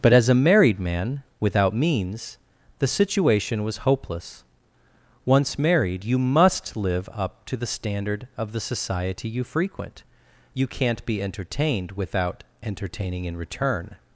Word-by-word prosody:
But 120 - +7
as 125 0 +8
a 130 - +7
married 135 - +7
man, 90 +10 -3 0.2
without 100 -1 +2
means, 110 - -1 0.4
the 135 - +2
situation 135 - +2
was 110 +2 -5
hopeless. 130 -11 -1 0.8
Once 135 +2 +3
married 135 - +2
you 125 +4 +1
must 150 +9 +4
live 95 -3 -2
up 100 +2 -6
to 130 - -4
the 120 -1 -5
standard 105 +1 -4
of 110 -1 -5
the 115 - -4
society 95 -3 -3
you 120 +3 -3
frequent; 165 - -4 0.5
you 135 0 +1
can't 120 -5 -2
be 110 -4 -2
entertained 100 - -3
without 95 -2 -3 0.2
entertaining 95 -3 -6
in 85 -1 -6
return. 85 -1 -3
110 Hz, 140 wpm, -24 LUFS, 95-130 Hz, 0.8 s, as